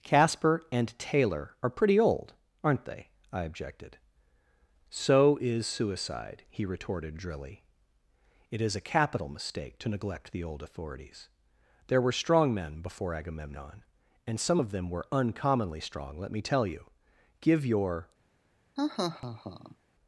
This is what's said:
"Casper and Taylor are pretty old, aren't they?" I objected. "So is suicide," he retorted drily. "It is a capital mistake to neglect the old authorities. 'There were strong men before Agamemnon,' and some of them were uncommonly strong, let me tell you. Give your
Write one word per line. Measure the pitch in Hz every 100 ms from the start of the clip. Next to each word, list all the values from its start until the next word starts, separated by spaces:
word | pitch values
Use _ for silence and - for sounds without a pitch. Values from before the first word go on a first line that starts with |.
"Casper | - 143 156 - 160 165 -
and | 123 117 -
Taylor | - 147 117 76 - _
are | 123
pretty | - 208 202
old, | 226 87 - _ _ _
aren't | 156 135
they?" | - - - _ _
I | 92
objected. | 82 78 67 - - - _ _ _ _ _ _ _ _ _
"So | - - 135 143 143
is | 123 117 110
suicide," | - 110 92 - 62 52 - _
he | -
retorted | 98 92 - 90 78 80
drily. | 92 73 69 101 _ _ _ _ _ _ _ _ _
"It | 107
is | 110
a | 98
capital | - 165 143 113 73
mistake | 71 - - 69 -
to | 117
neglect | 104 104 87 -
the | 87
old | 85 73
authorities. | 76 - 78 69 71 - - _ _ _ _ _
'There | - 127
were | 123
strong | 120 - 165 147
men | 104 80 78
before | 85 - 92
Agamemnon,' | 80 82 80 73 71 73 104 _ _ _ _
and | - 110
some | - 175
of | 113
them | 98 90
were | 87 -
uncommonly | 139 120 107 139 135 95 78
strong, | - - 69 78
let | 98
me | 107
tell | - 139
you. | 104 78 - _ _ _ _ _
Give | 156 160
your | 131 107 98 85 - _ _ _ _ _ _ - 294 - 180 - 123 113 98 87 - - _ _